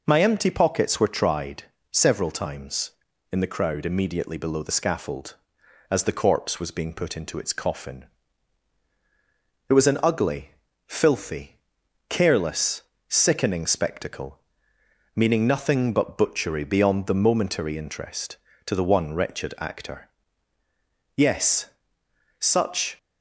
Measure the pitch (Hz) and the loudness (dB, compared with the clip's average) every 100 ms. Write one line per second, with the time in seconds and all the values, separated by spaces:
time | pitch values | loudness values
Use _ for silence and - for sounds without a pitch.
0 | - 151 208 214 190 - 165 - 101 - | 4 4 4 2 0 2 2 4 0 2
1 | 107 - 92 76 71 71 - _ _ - | 0 2 0 0 -4 -10 -18 _ _ 2
2 | 147 107 85 - 87 71 67 - - _ | 2 2 -2 -4 -8 -8 -10 -8 -10 _
3 | _ _ _ 92 92 - 85 76 85 92 | _ _ _ -2 -2 0 -2 -2 -2 -2
4 | 95 85 - 80 80 78 73 - 101 82 | 0 -2 -4 -6 -4 -6 -4 -4 -2 -4
5 | - 67 - - _ _ _ _ _ 95 | -6 -10 -10 -20 _ _ _ _ _ 0
6 | - - 104 82 - - 85 - 82 - | 0 2 2 2 -2 -8 -6 -6 -8 -6
7 | 85 82 80 78 - - 87 - - 67 | -8 -6 -8 -8 -8 -4 -4 -4 -12 -14
8 | - _ _ _ _ _ _ _ _ _ | -18 _ _ _ _ _ _ _ _ _
9 | _ _ _ _ _ _ _ 135 135 135 | _ _ _ _ _ _ _ 6 6 4
10 | 160 160 92 71 73 _ _ _ _ - | 0 2 -2 -2 -10 _ _ _ _ 2
11 | 160 123 - 73 69 _ _ _ _ _ | 4 4 -4 -10 -12 _ _ _ _ _
12 | _ - 175 120 82 - - - _ _ | _ 2 4 4 0 -2 -4 -6 _ _
13 | _ - - - 104 87 82 - 85 - | _ 0 2 2 0 -2 -2 -2 -2 -4
14 | - - 67 - _ _ _ _ _ _ | -12 -10 -12 -14 _ _ _ _ _ _
15 | _ - 113 113 113 139 - 135 123 104 | _ 2 4 4 2 2 2 2 2 0
16 | - - 104 - 90 78 73 98 101 98 | -2 0 0 0 -4 -4 0 4 4 2
17 | 95 98 110 117 95 - 78 78 76 - | 0 2 4 2 -2 -4 -4 -6 -8 -10
18 | - - - - _ _ - 92 90 98 | -10 -10 -12 -16 _ _ -4 0 4 2
19 | 78 80 92 - - - - - - 67 | 2 -2 -4 -4 -10 -8 -10 -8 -12 -14
20 | - _ _ _ _ _ _ _ _ _ | -16 _ _ _ _ _ _ _ _ _
21 | _ - 143 98 - - - _ _ _ | _ 2 2 2 -2 -2 -6 _ _ _
22 | _ _ _ _ - 185 - - - - | _ _ _ _ 0 0 0 -4 -6 -8
23 | _ _ | _ _